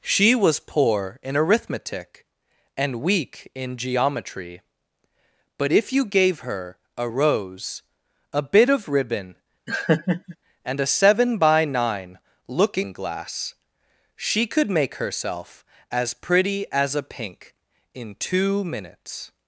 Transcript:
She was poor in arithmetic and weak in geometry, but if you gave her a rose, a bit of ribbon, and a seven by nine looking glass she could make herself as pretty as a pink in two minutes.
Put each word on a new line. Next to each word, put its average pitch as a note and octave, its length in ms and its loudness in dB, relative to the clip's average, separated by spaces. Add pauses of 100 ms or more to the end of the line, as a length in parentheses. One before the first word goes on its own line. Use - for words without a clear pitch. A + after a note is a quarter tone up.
She G#3+ 320 4
was G3 260 4
poor A2 600 0
in C#3 160 -4
arithmetic D3+ 880 -2 (500)
and C3+ 280 -4
weak F3 500 -2
in B2+ 240 -6
geometry, A#2+ 840 -2 (960)
but C#3 120 0
if A3 220 4
you C4 120 2
gave F#3+ 340 2
her F#2+ 400 -8 (180)
a A#2+ 100 -2
rose, A2+ 760 -2 (500)
a D3 100 0
bit G#3+ 280 6
of B3 180 0
ribbon, A#2 480 -2 (1300)
and C3+ 160 -2
a C3+ 40 2
seven G#3+ 520 4
by D#3+ 260 6
nine A2 560 -2 (300)
looking B2+ 420 0
glass E2+ 640 -8 (600)
she - 300 -2
could A#3 240 0
make D#3 260 0
herself G2 680 -6 (240)
as B2 240 -2
pretty F#3+ 580 0
as C#3 220 0
a C#3+ 100 0
pink - 520 -12 (380)
in A2 260 -10
two G3 440 0
minutes. - 680 -10 (140)